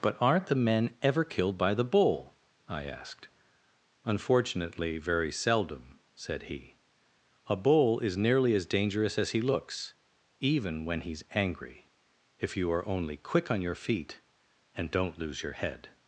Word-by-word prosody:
"But 105 - +1
aren't 170 +11 +4
the 140 - +2
men 115 -2 +2
ever 140 +4 +4
killed 95 - -1
by 90 +3 +3
the 120 - +2
bull?" 195 +11 +3 0.3
I 75 - -6
asked. 70 - -11 0.8
"Unfortunately 100 -8 0
very 85 -1 0
seldom," 80 - -1 0.2
said - - -7
he. - - -11 0.7
"A 105 - +1
bull 120 +2 +5
is 105 -6 -2
nearly 120 +2 +4
as 95 -4 +1
dangerous 105 +3 0
as - - +1
he 115 - +1
looks, 135 +3 -2 0.5
even 100 - 0
when 85 -1 -3
he's 80 -3 -9
angry, 85 - -3 0.5
if - - -4
you 90 -3 0
are 85 +3 -1
only 85 -7 -3
quick 170 - 0
on 100 - +1
your 90 -1 -3
feet - - -4 0.6
and - - -4
don't 90 -3 -1
lose 80 -3 -6
your - - -6
head. - - -6
100 Hz, 155 wpm, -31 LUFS, 85-120 Hz, 0.8 s, bull